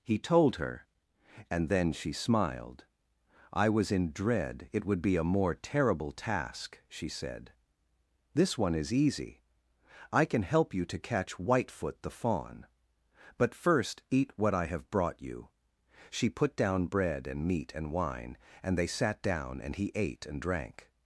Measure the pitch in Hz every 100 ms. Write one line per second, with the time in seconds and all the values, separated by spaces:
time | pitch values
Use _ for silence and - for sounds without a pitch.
0 | - 107 - 170 147 92 67 62 _ _
1 | _ _ _ - - 87 80 95 87 73
2 | 82 73 - 113 85 62 60 64 _ _
3 | _ _ _ _ - - 107 110 95 98
4 | 87 71 98 113 67 64 90 107 92 95
5 | 98 87 82 98 92 78 - 147 131 80
6 | 76 - - 98 60 - - - _ -
7 | - - 67 58 64 _ _ _ _ _
8 | _ _ _ 139 185 - 95 82 73 123
9 | 147 - 58 - _ _ _ _ _ -
10 | - 123 165 131 87 160 156 95 87 92
11 | - 107 92 - 90 127 - - 80 -
12 | 80 - 120 92 58 58 58 _ _ _
13 | _ _ - - 120 - 175 156 - -
14 | _ 131 139 - 104 92 82 85 - 101
15 | 85 - 67 60 58 _ _ _ _ -
16 | - - 117 - 147 - 104 95 85 98
17 | 90 71 65 69 82 87 64 78 78 82
18 | 80 64 60 - - - - 87 87 -
19 | 110 104 104 85 64 65 65 82 98 104
20 | 90 58 - 71 82 87 57 - - _